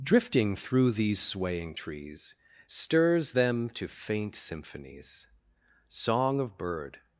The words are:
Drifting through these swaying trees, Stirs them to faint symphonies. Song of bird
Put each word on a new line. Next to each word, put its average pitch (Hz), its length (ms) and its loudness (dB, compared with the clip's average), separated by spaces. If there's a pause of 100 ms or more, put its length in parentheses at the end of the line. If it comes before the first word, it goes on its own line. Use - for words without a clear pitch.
Drifting 135 540 4
through 127 360 2
these 104 280 2
swaying 87 560 -2
trees, 76 640 -10 (340)
Stirs 165 640 2
them 123 360 2
to 95 180 -6
faint 104 480 -4
symphonies. 71 920 -10 (600)
Song 131 540 0
of 117 160 -6
bird 82 420 -6 (200)